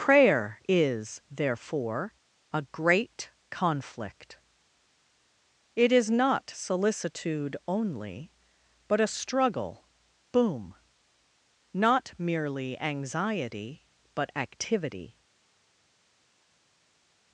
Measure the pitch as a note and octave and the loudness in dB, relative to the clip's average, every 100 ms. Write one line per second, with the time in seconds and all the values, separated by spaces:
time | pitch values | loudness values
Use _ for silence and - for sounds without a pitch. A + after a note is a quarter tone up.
0 | - C#4+ B3 C#3 G#2 G#2+ - F#3 D3 A#2 | 6 8 8 6 0 -8 0 4 4 0
1 | G#2+ - _ C#3+ C#3+ A#2 - D3+ A#2 A2+ | -6 -14 _ -4 -2 -2 -4 -4 -2 -4
2 | G3+ _ _ _ _ D#3 C#3 - E3 F3+ | -6 _ _ _ _ -6 -6 -2 4 4
3 | B3 - - _ _ - F3+ C#3+ - - | 2 -10 -18 _ _ -2 0 0 -4 -10
4 | G#2 - - - _ _ _ _ _ _ | -10 -12 -20 -20 _ _ _ _ _ _
5 | _ _ _ _ _ _ _ - A#3+ B3 | _ _ _ _ _ _ _ 2 6 6
6 | G#3+ A#3 C4+ A3+ - - - F#3 G3+ G#3+ | 4 2 2 0 -4 -16 -4 0 0 0
7 | E3+ - E3+ D3+ C#3+ C3+ - G3+ A3 B2+ | -6 -6 -4 -4 -4 -6 -4 -2 -2 -4
8 | G#2 F2+ E3 _ _ _ _ _ _ G#3 | -8 -12 -14 _ _ _ _ _ _ 0
9 | G#3+ - - B3+ C4 C#3 F#2 G2 _ _ | 2 -2 -4 0 2 0 -6 -8 _ _
10 | _ _ _ B3 A#3 C3 F2+ - _ _ | _ _ _ 2 2 -2 -10 -16 _ _
11 | _ _ _ _ _ _ _ F#3 A3 C4 | _ _ _ _ _ _ _ 0 2 2
12 | - - E3+ E3 D3 C#3 C3 B2+ D3+ C#3+ | 0 -6 -2 -2 -2 -4 -6 -6 -6 -6
13 | C3+ D#3+ G3+ G#3 A#2+ G#2+ A2 D#3+ _ _ | -4 -4 -2 -2 -6 -8 -12 -14 _ _
14 | _ - C#3 D3 B2 - - A3 D3+ G2 | _ -6 -6 -4 -8 -8 -2 -2 -2 -8
15 | F2 _ _ _ _ _ _ _ _ _ | -14 _ _ _ _ _ _ _ _ _
16 | _ _ _ _ _ _ _ _ _ _ | _ _ _ _ _ _ _ _ _ _
17 | _ _ _ | _ _ _